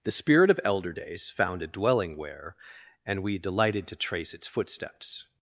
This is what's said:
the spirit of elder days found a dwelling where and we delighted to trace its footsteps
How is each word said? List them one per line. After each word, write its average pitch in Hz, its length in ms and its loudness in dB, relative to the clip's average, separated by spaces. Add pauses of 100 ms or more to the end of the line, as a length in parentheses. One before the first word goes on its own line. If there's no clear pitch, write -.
the 107 80 0
spirit 165 380 6
of 185 140 4
elder 95 300 0
days 78 380 -8
found 92 320 -2
a 80 60 -4
dwelling 95 480 0
where 73 400 -12 (500)
and 98 160 -4
we 101 160 -2
delighted 98 500 0
to - 80 -12
trace - 380 -6
its - 140 -12
footsteps - 800 -6 (180)